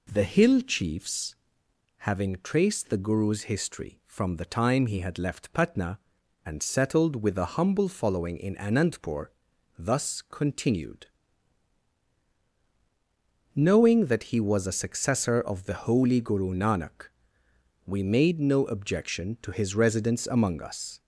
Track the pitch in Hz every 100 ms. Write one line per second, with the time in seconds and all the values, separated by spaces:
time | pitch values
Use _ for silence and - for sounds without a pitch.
0 | - 104 92 190 233 262 247 - 85 82
1 | - - - - _ _ _ _ _ _
2 | - 98 98 92 - 151 202 - - 104
3 | 101 110 107 107 - 104 - - - -
4 | _ - 92 82 85 - 120 131 123 98
5 | 90 85 87 - - - 170 - 87 101
6 | _ _ _ _ - 78 - - 135 160
7 | 160 131 104 95 87 - 185 196 190 -
8 | 110 92 85 87 98 95 101 120 175 -
9 | - 73 78 _ _ _ _ - 87 139
10 | - - - - 147 - 143 95 60 -
11 | - _ _ _ _ _ _ _ _ _
12 | _ _ _ _ _ _ _ _ _ _
13 | _ _ _ _ _ 139 156 208 233 233
14 | 160 113 - 117 101 104 92 - 95 -
15 | - 127 - 120 - 95 - 98 - 120
16 | 127 127 117 101 92 92 107 98 76 _
17 | - _ _ _ _ _ _ _ - 98
18 | 95 117 160 165 143 139 - 107 101 85
19 | - - 90 113 - 98 98 104 117 113
20 | 113 120 - 123 101 78 57 - - -